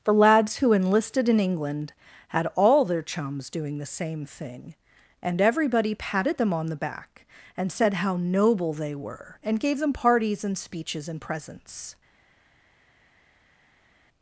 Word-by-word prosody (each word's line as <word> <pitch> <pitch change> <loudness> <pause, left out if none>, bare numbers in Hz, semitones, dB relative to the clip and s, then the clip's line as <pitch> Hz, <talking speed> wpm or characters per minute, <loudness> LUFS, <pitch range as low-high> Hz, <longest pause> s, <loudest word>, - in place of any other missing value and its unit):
The 210 - +3
lads 215 +1 +7
who 250 -5 +4
enlisted 220 +5 +2
in 225 -2 +5
England 150 -6 -3 0.4
had 165 - -1
all 250 +9 +6
their 170 -5 -2
chums 140 -5 -7
doing 150 -2 -6
the 145 - -8
same 160 +1 -7
thing, 125 +1 -14 0.5
and 180 0 -3
everybody 230 0 +3
patted 210 - -2
them 225 -8 +1
on 160 -1 -3
the 160 - -5
back 145 - -10 0.3
and 185 0 -3
said 210 +2 +2
how 190 0 -1
noble 180 -1 +2
they 150 -1 -6
were, 140 - -13
and 220 +1 -1
gave 290 +3 0
them 295 -1 0
parties 235 -5 +2
and 195 -2 -3
speeches 160 -3 -8
and 160 -2 -9
presents. 155 -2 -10
190 Hz, 150 wpm, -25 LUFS, 160-220 Hz, 0.5 s, lads